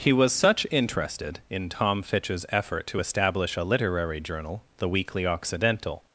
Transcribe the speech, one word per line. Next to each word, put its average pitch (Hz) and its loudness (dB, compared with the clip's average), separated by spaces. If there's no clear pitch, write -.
He 143 6
was 131 6
such 208 4
interested 85 -2
in 95 -6
Tom 101 2
Fitch's 95 -2
effort 85 -2
to 98 -4
establish 92 0
a 87 -2
literary 87 0
journal, 80 -8
'The 92 -2
Weekly 95 0
Occidental'. 87 -2